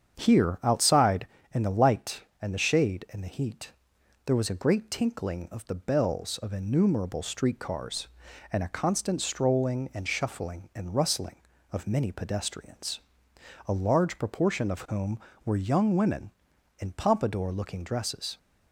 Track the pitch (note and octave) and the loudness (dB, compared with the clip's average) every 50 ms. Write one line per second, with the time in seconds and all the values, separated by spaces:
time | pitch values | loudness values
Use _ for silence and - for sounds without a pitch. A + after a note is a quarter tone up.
0 | _ _ _ - - - A#3+ F3 G2 E2+ F#2 - - A#2+ A#2 - - - D#3 D3 | _ _ _ 0 4 6 8 8 6 4 0 0 2 2 2 4 4 6 6 8
1 | B2+ G#2+ F#2+ F#2+ - _ _ _ _ _ - B2+ A2 G2+ F#2+ G#2+ B2+ C3+ A2 - | 8 6 4 2 -2 _ _ _ _ _ -2 0 0 0 4 6 6 6 6 2
2 | _ - - - - _ _ _ - G2+ F#2+ F#2+ - - - E3 D3+ G#2 F#2 F2 | _ -12 -14 -14 -18 _ _ _ -6 -6 -4 -2 0 2 4 4 4 2 0 -6
3 | - - - G#2 F#2+ F#2 - - C#3 A2+ - _ - - _ _ _ _ _ _ | -10 -12 -12 -10 -10 -10 -6 -6 -6 -6 -6 _ -18 -18 _ _ _ _ _ _
4 | _ _ _ _ _ - C3+ A#2 A2 - G2 F2+ - C3+ G3 G#3+ G#3+ - - - | _ _ _ _ _ 0 2 2 2 0 -4 0 2 2 2 2 0 -8 -4 -2
5 | A#3 A#3 A#3 - F#2+ G2 E2+ F2 E2+ - - A2+ - - F#2+ F2 _ - C3+ D3+ | -2 -2 -2 -4 -6 -4 -4 -6 -8 -10 -12 -14 -8 -8 -8 -6 _ 0 2 2
6 | B2 F#2 D#2 - - - - - - G#2 G2+ G2 F#2+ G2 B2+ D#3+ G3+ G#3 D#3 A2 | 2 2 0 -4 -6 -8 -8 -8 -6 -6 -4 -4 -2 0 2 4 4 4 2 0
7 | F#2 F2+ - D#2 D#2 - - - C3+ B2+ A#2+ _ - - F#2 C#2+ B1 A#1+ - - | -2 -4 -4 -6 -6 -6 -4 0 0 0 0 _ -6 -6 -6 -6 -6 -8 -8 -10
8 | - - - - - - - - - - - G2+ F2+ F2 - - - E3+ G3 - | -10 -10 -18 -20 -20 -20 -20 -20 -10 -4 -2 -2 -2 -2 -4 -2 0 0 0 0
9 | - G3+ F#3 - - - - - C3+ C3 C3 C3 C3 B2+ B2 B2+ C3 - - G#2+ | -2 -2 -2 -2 -2 -6 -2 2 4 4 4 4 2 0 -2 -4 -6 -6 -8 -6
10 | F#2 - - - C#3 C3 - - F2+ F2 F2 E2+ F#2+ - _ G#2+ F#2 F2 F#2 C3 | -4 -4 -2 -2 -2 -4 -4 -8 -8 -8 -8 -10 -14 -14 _ -10 -8 -2 0 0
11 | D#3+ - - - G2 - - _ _ _ _ _ _ _ - G2 - G2+ G#2+ C#3+ | 2 2 0 -4 -4 -10 -12 _ _ _ _ _ _ _ -6 -6 -2 0 0 0
12 | C#3 F#2+ F2 - - E2+ G2+ G2+ - - - - - - - _ - - - - | 0 -2 -4 -6 -6 -4 -4 -4 -4 -6 -8 -10 -16 -16 -20 _ -10 -10 -10 -10
13 | _ _ _ _ _ _ _ _ - - - - - - G2 F#2+ F#2 G2+ B2+ D#3+ | _ _ _ _ _ _ _ _ -20 -20 -20 -12 -4 -2 -2 0 2 4 4 4
14 | F3+ E3+ - _ - - - - D#3+ G3 - - A#2+ G2+ F#2 - - - A2 G2+ | 4 2 -2 _ -6 -6 -2 0 0 0 2 0 -2 -2 -2 -4 -6 -6 -4 -4
15 | F#2+ G2+ A2 A2 - - - _ _ A2+ G#2+ G2+ F#2+ G2+ C3+ F3+ G#3+ A3 F#3 F3+ | -2 -4 -4 -6 -10 -20 -20 _ _ -2 -2 -2 0 2 2 2 4 4 2 2
16 | G#3+ F#3+ F2+ C#2 - G#2 _ _ _ _ _ _ _ _ _ _ G2+ F#2+ - - | 2 2 0 -2 -8 -14 _ _ _ _ _ _ _ _ _ _ -8 -8 -8 -2
17 | - G3+ A3 G#3+ - A2+ G2+ G2 F#2 F#2 F#2 G2 F#2+ - - F#2 F2 - A#2+ A#2+ | 2 2 2 2 0 -2 -2 -2 -2 -2 -4 -4 -6 -6 -8 -10 -6 -4 -4 -4
18 | A2 - - - - - - _ _ _ _ _ _ _ | -4 -6 -8 -8 -10 -12 -12 _ _ _ _ _ _ _